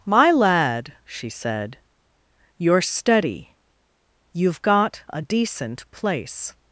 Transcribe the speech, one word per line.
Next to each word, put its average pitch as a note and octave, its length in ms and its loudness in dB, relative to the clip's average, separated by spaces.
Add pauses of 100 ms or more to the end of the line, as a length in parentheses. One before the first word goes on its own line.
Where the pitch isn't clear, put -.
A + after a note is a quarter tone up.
"My A#3+ 260 6
lad," E3+ 640 2 (120)
she - 240 -12
said, A2 480 -6 (800)
"you're F3 240 4
steady, F3+ 720 -2 (800)
you've F3 300 -2
got G#3 460 0
a D#3 120 -10
decent D3+ 720 -6
place. - 640 -8 (180)